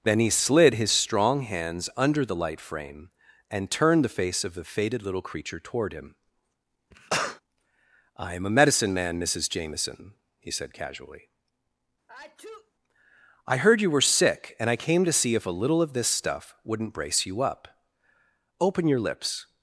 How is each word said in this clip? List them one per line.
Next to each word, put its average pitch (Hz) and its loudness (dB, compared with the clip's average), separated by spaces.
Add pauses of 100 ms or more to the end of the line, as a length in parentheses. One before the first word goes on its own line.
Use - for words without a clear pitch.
Then 107 4
he 113 4
slid 143 6
his 107 0
strong 117 2
hands 87 -4
under 143 2
the 101 -4
light 82 -4
frame 76 -12 (380)
and 98 -4
turned 160 4
the 113 -2
face 90 -2
of 87 -8
the 87 -8
faded 110 -4
little 92 -4
creature - -10
toward 107 -4
him. 71 -14 (2000)
"I 92 -8
am 90 -4
a 107 0
Medicine 131 4
Man, 87 -2
Missus 85 -4
Jameson," 82 -8 (260)
he - -14
said - -8
casually. 67 -14 (2250)
"I 131 -2
heard 208 4
you 190 2
were 143 4
sick - 0
and 113 0
I 120 2
came 170 2
to 165 0
see 120 2
if 107 0
a 90 -4
little 160 2
of 147 -2
this 120 -2
stuff - -4 (100)
wouldn't 110 -4
brace 76 -2
you 95 -6
up. - -4 (920)
Open 180 2
your 135 4
lips." - -4 (180)